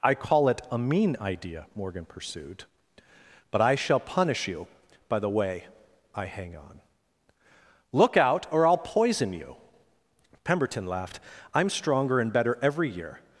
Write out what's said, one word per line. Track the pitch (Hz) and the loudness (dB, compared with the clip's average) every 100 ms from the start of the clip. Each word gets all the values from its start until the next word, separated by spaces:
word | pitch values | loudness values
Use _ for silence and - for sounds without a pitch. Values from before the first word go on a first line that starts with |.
"I | 127 | 2
call | 139 - 156 139 | 0 2 4 4
it | 117 - | 0 -4
a | 120 | -4
mean | 123 170 214 120 | 0 2 0 0
idea," | 98 90 92 80 - | -4 -6 -8 -12 -12
Morgan | 104 95 87 | -10 -8 -10
pursued. | 82 - - 85 73 95 - _ _ _ _ - - - _ | -12 -14 -14 -12 -14 -16 -20 _ _ _ _ -20 -20 -20 _
"But | 104 | 4
I | 113 | 4
shall | 139 - 135 | 4 2 0
punish | - - 175 123 - | 2 0 0 0 -4
you | 82 87 _ _ _ _ | -8 -12 _ _ _ _
by | 110 | -2
the | 101 | 0
way | 107 95 90 - - _ _ _ | 0 0 -4 -12 -20 _ _ _
I | - | -10
hang | 92 - 90 | -10 -10 -12
on." | 82 73 - _ _ _ _ _ _ _ _ _ _ _ | -14 -20 -20 _ _ _ _ _ _ _ _ _ _ _
"Look | 127 233 180 | 4 6 6
out | 131 123 - | 4 2 0
or | 156 165 | 4 4
I'll | 175 | 4
poison | - - 233 220 107 | 2 2 2 0 -4
you!" | 87 65 - - _ _ _ _ _ _ _ | -4 -12 -18 -20 _ _ _ _ _ _ _
Pemberton | - 180 131 120 | -4 -2 -2 -4
laughed. | 92 90 92 - - - - | -6 -6 -8 -14 -20 -20 -4
"I'm | - 190 | 0 0
stronger | - 156 135 135 127 | -2 0 0 2 0
and | 113 | 2
better | 120 117 120 | 0 0 0
every | 139 147 156 | 0 0 -4
year. | 90 80 - _ _ | -6 -12 -16 _ _